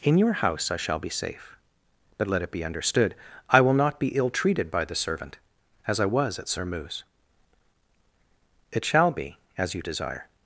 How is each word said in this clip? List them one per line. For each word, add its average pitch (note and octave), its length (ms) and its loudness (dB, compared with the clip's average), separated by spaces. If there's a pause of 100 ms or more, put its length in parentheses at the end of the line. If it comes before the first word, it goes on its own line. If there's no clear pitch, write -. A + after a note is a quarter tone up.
In D3 160 6
your A3 160 4
house E2+ 380 -2
I E2+ 60 -2
shall D#2+ 220 -2
be E2+ 100 -6
safe. - 480 -10 (600)
But G#2+ 100 -2
let F#2+ 140 0
it E2+ 100 -6
be E2+ 120 -6
understood, E2 520 0 (340)
I C3 120 8
will C3 120 6
not C#3+ 260 2
be C3+ 100 0
ill B2+ 200 0
treated A#2+ 420 0
by E2+ 140 -2
the E2 100 -10
servant D2+ 420 -6 (500)
as G#2 120 -2
I G#2 60 2
was A2+ 340 0
at - 80 -12
Sairmeuse." F2 560 -6 (1700)
"It - 140 -2
shall E3 260 6
be C#2+ 260 -8 (200)
as F#2 180 -2
you F2 60 -4
desire." C#2+ 460 -6 (180)